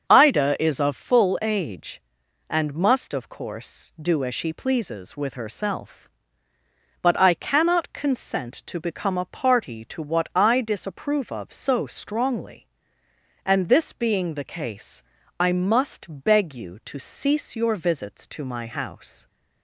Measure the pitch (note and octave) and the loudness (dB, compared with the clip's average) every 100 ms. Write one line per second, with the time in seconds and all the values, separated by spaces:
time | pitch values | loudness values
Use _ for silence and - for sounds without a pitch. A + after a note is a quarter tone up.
0 | _ A3 D4 D#3+ C#3 - D#3+ C#3 C#3+ C3+ | _ 8 8 6 2 2 0 2 0 0
1 | - B3 F#3+ F#3+ A3 G#3+ C#3+ G2 - - | 2 4 4 2 0 -2 -4 -8 -12 -16
2 | _ _ _ _ _ D#3+ D3+ C#3+ G3 C4 | _ _ _ _ _ 0 0 0 2 2
3 | - C#3 - - A#2 G#2 - - - - | 0 -6 -6 -10 -8 -8 -10 -12 -14 -8
4 | D#3 D#3 B2+ - A#2+ - C4 B3+ G#3 G#2 | 0 0 0 -4 -6 -6 -2 -2 -2 -10
5 | F#2 - C#3+ B2+ G#2+ - G#3 D3+ - - | -10 -6 -6 -6 -10 -6 -4 -4 -8 -20
6 | _ _ _ _ _ _ _ _ _ _ | _ _ _ _ _ _ _ _ _ _
7 | F3 F3 F#3 F3 - D4 E4+ F#4 - - | 0 4 4 4 0 2 2 0 -2 -4
8 | D4 B3+ - F#3 A#2+ - - E3+ E3+ - | -2 -2 -4 -6 -6 -10 -8 -6 -6 -4
9 | G3+ F#3 F3+ - B3+ B3 - A2+ A2+ - | -2 -2 -4 -2 2 2 2 -12 -10 -10
10 | D3 E3 - F3+ G#3+ B3+ A3+ G3+ G3 - | -2 -2 0 2 4 2 0 -4 -4 -6
11 | - D4 A#3 G#2+ G2 - - B3 C#3 - | -2 -2 -2 -6 -6 -4 0 0 -2 -6
12 | - G#3+ C4 A#3 A2+ - _ _ _ _ | -6 -2 0 -2 -6 -16 _ _ _ _
13 | _ _ _ _ - F#3+ F3 C#4+ - - | _ _ _ _ 2 2 6 4 4 -4
14 | A#3 G3 F3 C#3+ - E3+ C3+ G2+ - - | 0 0 0 -4 -6 -6 -6 -6 -10 -12
15 | _ _ _ _ F3+ F3+ F#3 A3+ C#4+ - | _ _ _ _ 2 2 4 2 2 -8
16 | - C#3+ G#3+ G#3+ F3 C3+ F2+ F#2+ - C#3+ | -12 -4 4 4 2 -8 -10 -10 -10 -8
17 | - - C#4 D4 - A3+ A3+ G#3+ F3 D#3+ | -8 -2 0 0 -2 -2 -2 0 0 -2
18 | G#2 - - - C3 A#2+ A2+ D#3 A#2 G#2 | -6 -10 -12 -8 -6 -6 -6 -6 -8 -10
19 | - - - _ _ _ | -16 -16 -18 _ _ _